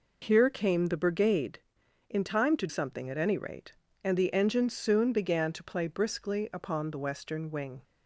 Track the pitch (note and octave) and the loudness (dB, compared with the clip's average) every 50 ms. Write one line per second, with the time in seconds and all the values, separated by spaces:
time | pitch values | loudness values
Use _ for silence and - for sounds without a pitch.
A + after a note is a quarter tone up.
0 | _ _ _ _ - - G#3+ A3 B3 C4+ - - G#3 G3 F3+ F3 F3 E3+ E3+ D3+ | _ _ _ _ 2 6 6 8 8 6 2 0 0 2 2 2 2 0 0 2
1 | - F3+ E3+ E3 G3+ A3+ G#3+ E3 B2+ G#2 - - _ _ _ _ _ _ _ _ | 2 0 2 4 2 2 2 2 -2 -4 -8 -14 _ _ _ _ _ _ _ _
2 | _ _ - G3+ F#3+ - G3+ G#3+ A#3 D4 D#4+ - G3 D#3+ - - D3 C3 - A#2+ | _ _ -2 -2 -2 0 0 2 4 2 2 0 0 -4 -2 -4 -4 -4 -6 -8
3 | B2+ B2+ C3+ D3+ E3 G3+ G3+ C#3 - - - C2 _ - - _ _ _ _ _ | -8 -6 -4 -2 0 0 0 -2 -4 -8 -12 -12 _ -20 -20 _ _ _ _ _
4 | - F#3+ F#3+ F3+ F#3 - - F#3+ G3+ G#3+ A3 B3 B3 A#3+ - - - A3+ G#3 G#3+ | -4 -2 0 2 0 2 2 2 2 2 2 2 0 0 -2 -4 0 2 2 4
5 | A#3 B3+ A#3 A3 F#3+ F3 E3+ E3 D#3+ D#3+ E3 - - - - F#3 E3+ E3 - - | 4 2 2 0 0 0 0 2 0 -2 -2 -6 -14 -6 -4 -4 -4 -2 -2 -2
6 | G#3 A3 - - - G#3 G3+ G#3 G#3 - - F3 - - E3 D#3 D3+ D#3 D3+ C#3 | -2 -2 -4 -8 -6 -4 -4 -4 -4 -6 -8 -10 -6 -4 -2 -2 -2 -4 -4 -4
7 | C#3 C#3 C#3 - - - D#3+ D#3 D#3+ D#3 D#3 D3 C#3 C3+ B2+ C3 - _ _ _ | -4 -4 -4 -6 -8 -6 -6 -6 -4 -4 -6 -6 -6 -6 -10 -14 -18 _ _ _
8 | _ | _